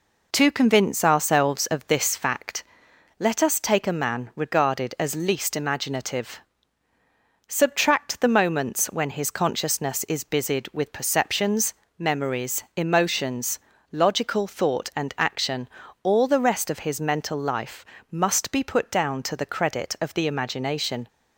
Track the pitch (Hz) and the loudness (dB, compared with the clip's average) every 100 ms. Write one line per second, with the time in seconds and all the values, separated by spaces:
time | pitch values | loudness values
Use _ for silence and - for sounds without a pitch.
0 | _ _ _ - 285 - 247 214 196 - | _ _ _ 2 2 6 6 6 4 2
1 | 170 151 - 147 143 139 - 151 - 147 | 4 4 4 4 4 0 -2 -4 0 0
2 | - - 135 120 - - - _ _ _ | 0 -2 -2 -4 -8 -12 -14 _ _ _
3 | _ _ 220 226 311 - - 202 196 170 | _ _ -2 2 0 0 2 2 2 0
4 | 127 120 123 - 151 165 139 135 127 - | -2 -2 -6 -8 0 2 2 2 -4 -2
5 | 156 156 180 180 - 151 147 139 - 135 | -4 -2 0 0 -2 -2 -2 -2 -4 -6
6 | - 127 120 - _ _ _ _ _ _ | -4 -6 -6 -14 _ _ _ _ _ _
7 | _ _ _ _ _ - 277 - - 294 | _ _ _ _ _ 2 2 2 2 2
8 | - - 247 220 180 156 131 - - 165 | 0 -2 4 4 4 0 -2 -2 -4 -2
9 | 143 151 143 - 170 - 156 - 170 - | -4 -2 -4 0 -2 0 -4 -2 -2 -4
10 | - 156 - 147 - 135 - 151 143 - | -4 -6 -2 -2 0 -4 -2 -6 -6 -4
11 | - 160 - - 202 214 - - _ _ | 0 0 0 0 0 2 0 -4 _ _
12 | 165 143 139 127 127 - - - 165 170 | -2 0 -2 -2 -4 -6 -6 -4 2 4
13 | 175 - 135 123 123 - _ _ _ 156 | 4 0 -4 -4 -6 -8 _ _ _ 2
14 | 180 202 233 214 202 - 165 123 - - | 2 4 -2 -2 -2 0 0 0 -4 -6
15 | 139 - 165 - - 131 123 - - - | -6 -2 -2 -2 -4 -4 -8 -14 -20 -6
16 | 185 208 254 277 247 233 - 151 156 143 | 2 2 4 4 2 0 -4 -4 -4 -2
17 | 156 151 - 147 143 120 113 - - - | -2 -2 -2 -4 -2 -4 -6 -14 -20 -20
18 | _ 165 190 - - 269 262 240 - 190 | _ -2 0 0 0 -4 0 0 0 -2
19 | 151 135 - 147 143 - 165 120 - - | 0 -4 -6 -6 -6 -2 -2 -2 -6 -6
20 | 160 - 160 143 127 135 131 151 - 123 | -4 -2 -2 -2 -4 -4 -4 -2 -4 -6
21 | 120 _ _ | -10 _ _